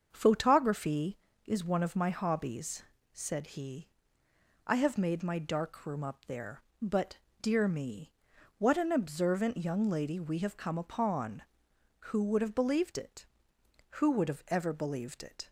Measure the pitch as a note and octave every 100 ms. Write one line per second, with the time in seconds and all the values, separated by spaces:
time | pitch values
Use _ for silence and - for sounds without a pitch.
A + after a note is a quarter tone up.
0 | _ - A3 A3 B3+ C#4 A#3+ G#3 D#3 D3+
1 | D#3+ - _ _ - G#3 E3+ F3 E3+ F#3
2 | F3+ F3+ F3+ D#3+ C3+ A2+ - - - _
3 | _ - - D3+ D3 - C3+ C3 - _
4 | _ _ _ _ _ _ - B3 C#4+ -
5 | F3+ E3+ F3 E3+ D3+ D#3 D#3+ - D#3+ D3
6 | C#3+ - - B2 G#2 C3 _ _ G#3 F#3+
7 | - - _ _ G#3+ A3+ G3+ D#3+ C3+ A2+
8 | D#3 _ _ - - _ G#3 D#4+ E4 D#4+
9 | D#3+ D3+ F3+ F#3 A3+ - E3+ F#3 A3 E3
10 | D3 F3+ D#3 D#3+ G3+ - F#3 E3 F3 -
11 | A3+ E3 A2 G2+ - _ _ _ _ _
12 | - G#3+ G#3 G#3+ A3 A#3 B3+ D4 F4+ -
13 | - - - _ _ _ _ _ _ -
14 | D4+ B3+ D#3+ C#3+ - F3+ E3+ D3+ D3 C3+
15 | A#2+ - - - -